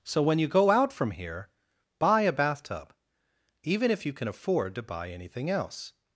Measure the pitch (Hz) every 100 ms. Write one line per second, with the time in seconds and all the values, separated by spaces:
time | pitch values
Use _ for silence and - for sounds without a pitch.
0 | - 156 151 160 156 185 196 220 269 -
1 | 113 82 87 85 104 _ _ _ _ _
2 | 165 220 202 143 147 143 - 85 71 _
3 | _ _ _ _ _ _ 151 208 240 202
4 | 147 139 113 - - 175 95 95 - 85
5 | 90 87 87 120 151 190 92 - - _
6 | _